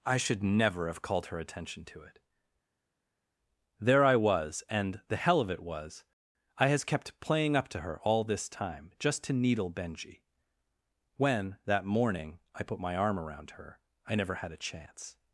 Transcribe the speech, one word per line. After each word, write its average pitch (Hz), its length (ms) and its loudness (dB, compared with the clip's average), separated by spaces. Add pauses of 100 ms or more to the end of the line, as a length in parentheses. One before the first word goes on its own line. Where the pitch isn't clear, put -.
I 127 120 2
should 117 240 0
never 98 460 2
have 82 140 -6
called 92 260 0
her 85 120 -6
attention 85 460 -10
to - 160 -18
it. - 180 -20 (1600)
There 131 240 6
I 131 120 8
was 92 520 2
and, 101 400 -2
the 107 80 -2
hell 170 240 4
of 101 100 -2
it 87 100 -4
was 80 440 -10 (540)
I 131 100 4
has 143 160 2
kept - 360 -4
playing 156 360 2
up 131 120 0
to 95 120 -6
her 85 200 -6
all 110 240 2
this 110 240 -4
time 82 500 -8
just - 260 -2
to - 80 -4
needle 123 380 2
Benji. 85 520 -10 (920)
When, 107 500 0
that 101 200 2
morning, 98 540 0 (140)
I - 80 -10
put 92 180 -6
my 90 160 -2
arm 98 220 2
around 76 340 -10
her, - 280 -20 (260)
I 113 80 -2
never 95 220 0
had 82 160 -8
a 80 40 -12
chance. - 600 -12 (180)